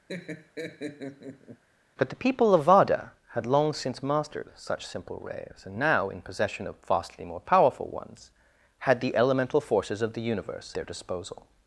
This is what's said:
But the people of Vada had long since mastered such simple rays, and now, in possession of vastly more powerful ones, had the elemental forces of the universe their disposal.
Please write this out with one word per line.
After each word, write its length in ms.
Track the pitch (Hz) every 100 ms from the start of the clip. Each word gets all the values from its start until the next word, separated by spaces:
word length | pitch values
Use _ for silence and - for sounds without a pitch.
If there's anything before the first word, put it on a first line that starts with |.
| _ 185 - 156 - - 160 - 147 143 139 135 131 - - 120 _ _ _ -
But 120 | 135
the 60 | -
people 380 | 254 262 226
of 100 | 180
Vada 480 | 147 190 123 78 - _ _
had 120 | 120 110
long 280 | 139 151
since 300 | 143 131 120
mastered 460 | 135 147 151 - - -
such 300 | - - -
simple 340 | 98 - 92
rays, 400 | 95 - - -
and 160 | 95 101
now, 320 | 151 123 95
in 120 | 95
possession 440 | - 95 104 - 90
of 100 | 80 -
vastly 360 | 90 - -
more 160 | 90 85
powerful 480 | - 185 147 - 82
ones, 420 | - - 113 - _ _ _ _ _
had 200 | - 123
the 160 | 127 -
elemental 440 | 131 135 131 151
forces 420 | - 107 - 104
of 120 | 110
the 80 | 117
universe 540 | 117 104 - - -
their 100 | 90
disposal. 600 | 80 85 - 92 98 - _ _